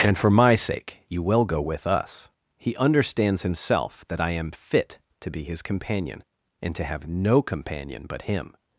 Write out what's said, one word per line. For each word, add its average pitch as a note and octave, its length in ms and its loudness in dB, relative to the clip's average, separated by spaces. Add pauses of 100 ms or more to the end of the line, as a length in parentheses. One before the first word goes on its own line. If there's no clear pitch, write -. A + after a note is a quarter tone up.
"And G2+ 140 4
for G#2+ 140 4
my A#2+ 240 8
sake - 540 -6
you F2 140 -4
will A2 220 4
go D#2+ 160 -2
with D#2 260 -4
us? - 420 -4 (280)
He - 200 -6
understands B2 640 2
himself F2 680 -2
that E2 120 -4
I E2+ 100 0
am E2 200 -4
fit - 480 -4 (220)
to F2+ 100 -8
be D#2+ 140 -8
his E2 200 -8
companion, F#2 600 -6 (380)
and E2+ 140 -4
to D#2+ 100 -4
have D2 220 -8
no G2 340 2
companion C#2+ 680 -8
but - 140 -10
him. F#2+ 320 -4 (240)